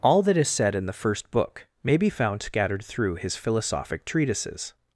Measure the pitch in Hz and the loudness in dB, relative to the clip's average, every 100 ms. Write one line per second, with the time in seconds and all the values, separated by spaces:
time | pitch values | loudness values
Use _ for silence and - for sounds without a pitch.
0 | 131 180 202 175 143 - 104 101 95 - | 6 4 4 2 2 2 2 0 -4 -2
1 | 110 104 - 120 - - - _ 123 156 | -2 -2 0 0 0 -6 -20 _ 0 2
2 | 208 - 110 101 - 107 98 98 - - | 2 2 -2 -2 -4 -2 0 -2 -6 -2
3 | 104 82 92 - - 113 - 71 - 80 | -2 -2 -6 -4 -2 -2 0 -4 -4 -8
4 | - 160 139 98 - - - _ _ | -4 0 0 -2 -6 -10 -12 _ _